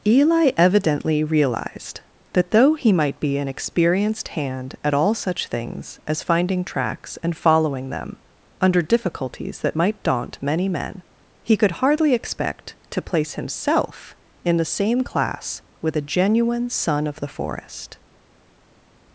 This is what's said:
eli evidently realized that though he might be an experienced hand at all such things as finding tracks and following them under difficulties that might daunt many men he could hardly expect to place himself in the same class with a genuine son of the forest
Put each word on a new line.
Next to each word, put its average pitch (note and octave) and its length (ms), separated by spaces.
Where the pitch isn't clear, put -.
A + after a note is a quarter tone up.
eli D4 520
evidently D#3+ 640
realized - 760
that F3+ 160
though C4 240
he B3 180
might D3+ 280
be C#3 180
an C#3 100
experienced F3+ 800
hand C3 440
at D3 120
all E3 180
such - 320
things - 640
as D#3 160
finding F3+ 420
tracks - 560
and E3 160
following D3 540
them - 260
under F3+ 200
difficulties - 760
that - 160
might F#3 260
daunt B2 400
many E3 260
men E3 360
he A3+ 120
could G3 280
hardly D4+ 320
expect - 580
to - 120
place D3+ 340
himself - 800
in E3+ 140
the E3 80
same A#3 380
class - 600
with D#3+ 160
a D3 40
genuine A#3 680
son D3+ 360
of D3 140
the D3 80
forest - 720